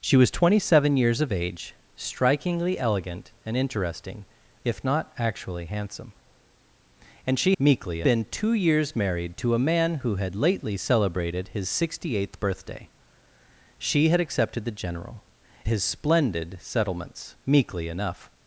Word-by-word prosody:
She 135 - +4
was 130 -1 +7
twenty 175 +4 +5
seven 150 -7 +5
years 120 +1 +3
of 150 -6 0
age, 85 -2 -4 0.2
strikingly 170 +7 0
elegant 95 -7 -3
and 110 +1 -4
interesting, 105 -11 -3 0.4
if 120 -2 -2
not 140 +4 0
actually 95 -6 -4
handsome, 105 +3 -8 1.2
and 130 0 +2
she 190 +5 +4
meekly 110 - +2
been 115 -4 +3
two 215 +2 0
years 155 - +2
married 85 -4 -2
to 120 -1 0
a - - +2
man 165 +2 +2
who 115 -6 -1
had 95 -1 -3
lately 125 - 0
celebrated 90 -5 0
his 100 -3 -3
sixty 165 - -2
eighth 100 0 -4
birthday. 100 -3 -5 0.9
She 150 +2 +3
had 175 +2 +4
accepted 120 -8 -1
the 120 - -4
General, 85 -5 -8 0.4
his 110 -4 +1
splendid 105 - +1
settlements, 95 -7 -4
meekly 115 - +2
enough. 100 +5 -6
115 Hz, 140 wpm, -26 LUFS, 95-150 Hz, 1.2 s, was